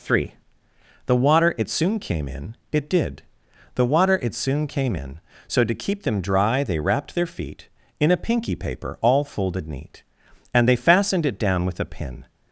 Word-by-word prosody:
Three, - - 0 0.7
The 125 - +3
water 155 +7 +5
it - - -1
soon 195 +7 0
came 80 - -4
in, 70 - -10 0.2
it 150 -1 -1
did; 180 -4 0 0.5
The 125 - +3
water 185 +8 +4
it 120 - -2
soon 135 +6 -1
came 135 -6 -2
in: 70 -3 -8 0.3
So, 120 - +3
to 115 +1 -2
keep 200 0 -4
them 105 -3 -1
dry, 100 +9 +2
they 85 - -2
wrapped 140 - -1
their 175 0 +1
feet 75 - -10 0.3
In 150 - +4
a 180 - +2
pinky 235 0 -1
paper - - -7
all 130 +5 +4
folded 95 - -4
neat; 70 -3 -12 0.5
And 120 -1 +5
they 125 - +6
fastened 180 - +4
it 145 - -2
down 95 -5 +1
with 90 -1 -4
a - - -1
pin. 60 -3 -10
125 Hz, 185 wpm, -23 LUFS, -, 0.7 s, they